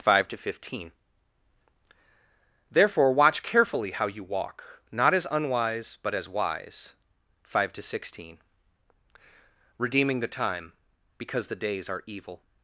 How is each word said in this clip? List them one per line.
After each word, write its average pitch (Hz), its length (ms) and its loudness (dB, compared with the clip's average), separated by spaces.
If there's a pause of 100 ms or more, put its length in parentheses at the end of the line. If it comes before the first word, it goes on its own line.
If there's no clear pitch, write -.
Five 98 280 4
to 113 80 -8
fifteen 95 560 -10 (1800)
Therefore 160 400 6
watch 143 320 6
carefully 127 500 0
how 107 140 -2
you 104 180 -8
walk, 95 400 -6 (260)
not 127 240 2
as 185 160 -2
unwise, 120 720 -2
but 104 120 -2
as 92 120 -4
wise; 92 680 -6 (500)
five 101 300 0
to 104 80 -10
sixteen 82 560 -10 (1400)
redeeming 131 420 0
the 113 80 -4
time, 90 440 -6 (460)
because 113 300 -6
the 107 80 -6
days 98 340 -4
are 92 160 -6
evil. 92 360 -14 (220)